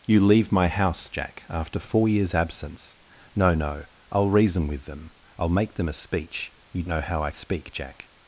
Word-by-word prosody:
"You 110 -2 +7
leave 105 +2 +6
my 95 -3 +5
house, 95 0 +1
Jack, - - -7
after 80 -1 -5
four 110 0 +2
years' 105 -4 +2
absence! 80 -2 -2 0.4
no, 95 -3 +5
no. 75 -3 -3 0.3
I'll 100 0 +2
reason 100 -6 +4
with 75 -2 -7
them 80 +1 -14 0.3
I'll 85 - 0
make 100 +5 0
them 85 - -2
a 75 - -5
speech. - - -1 0.2
You 90 - -4
know 80 -2 -1
how 75 +1 -3
I 75 - -2
speak, - - -2
Jack." - - -10
90 Hz, 190 wpm, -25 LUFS, 80-100 Hz, 0.4 s, You